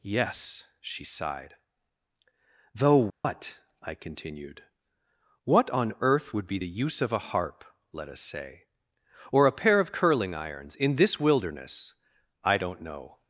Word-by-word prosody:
"Yes," 110 +4 -1 0.2
she - - -9
sighed. 70 -2 -3 1.2
"Though 145 +5 +5
what," 115 -8 -1 0.2
I - - -8
continued, 75 -2 -13 0.8
"what - - +5
on 120 -3 -1
earth 135 0 +2
would 105 -3 -4
be 95 +1 -4
the 90 -2 -5
use 130 - -2
of 120 -5 -1
a 105 - -4
harp, - - -3 0.3
let - - -10
us - - -4
say, - - -2 0.7
or 140 +1 +7
a 135 0 +3
pair 210 +2 +6
of 185 - -1
curling 130 - +2
irons 75 -2 -10
in 140 0 +1
this 190 +6 +4
wilderness, 140 - 0 0.5
I 100 +1 +4
don't 90 -2 -7
know." 75 -3 -14
110 Hz, 145 wpm, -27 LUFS, 85-140 Hz, 1.2 s, or